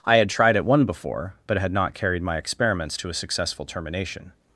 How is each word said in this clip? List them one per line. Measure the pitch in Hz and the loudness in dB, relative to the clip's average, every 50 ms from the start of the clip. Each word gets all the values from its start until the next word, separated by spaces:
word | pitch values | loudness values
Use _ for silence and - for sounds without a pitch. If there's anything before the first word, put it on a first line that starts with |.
| _ | _
I | 113 117 | 6 6
had | 113 107 101 | 6 6 4
tried | - - 117 113 107 | 2 4 4 6 6
it | 101 78 | 4 2
one | 104 135 147 135 | 4 4 4 4
before, | 101 87 - - 71 50 57 78 92 - _ _ | 2 0 -6 -6 -8 -8 -6 -8 -10 -14 _ _
but | - 107 | -2 -2
had | 95 95 92 | -2 -2 0
not | 92 101 95 - - | 0 0 0 -2 -2
carried | - 110 95 90 87 87 | -2 -2 0 0 0 -2
my | 90 82 | -2 -4
experiments | 78 - - - - 120 113 101 87 80 76 - | -4 -4 -6 -2 0 0 0 0 -2 -4 -6 -8
to | - - 90 | -8 -8 -8
a | 82 | -8
successful | - - - - - 87 80 - - 73 | -8 -8 -6 -4 -4 -4 -4 -6 -10 -12
termination. | - - 92 80 78 82 92 95 - - - - 92 _ _ _ _ _ | -10 -10 -10 -8 -6 -6 -6 -6 -6 -10 -14 -16 -18 _ _ _ _ _